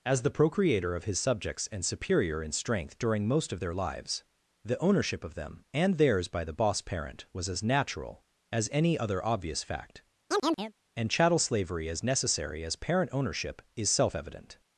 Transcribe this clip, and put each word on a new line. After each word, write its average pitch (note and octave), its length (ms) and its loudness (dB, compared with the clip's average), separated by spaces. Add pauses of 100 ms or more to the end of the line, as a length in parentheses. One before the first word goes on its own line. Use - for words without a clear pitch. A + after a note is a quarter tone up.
As B2+ 200 2
the C#3 80 2
procreator C#3+ 640 4
of E2+ 80 -4
his G2 160 -2
subjects F2+ 480 -2
and F#2+ 180 -6
superior F#2+ 560 0
in D#2 100 -6
strength F2+ 460 -2
during G#2+ 300 2
most D3 260 0
of F2+ 80 -4
their F2 140 -2
lives F2 500 -4 (400)
the A#2 160 -2
"ownership" D#3+ 460 2
of D#2+ 100 -10
them - 380 -10
and E3+ 260 2
theirs A2 300 6
by E2+ 160 -4
the D#2 80 -6
boss G#2 280 2
parent D2+ 520 -8
was F#2 160 -6
as F#2 160 -4
"natural" A2+ 580 -2 (300)
as A2 180 0
any D#3+ 260 2
other G2+ 280 -2
obvious F#2+ 400 -2
fact; - 400 -10 (920)
and A2+ 160 0
chattel E3+ 260 6
slavery F2 540 0
as E2 120 -4
necessary D#2+ 640 -2
as E2 100 -4
parent F3 380 0
ownership F#2+ 480 -4 (160)
is G#2+ 140 -2
self A#2+ 260 2
evident. - 440 -10 (200)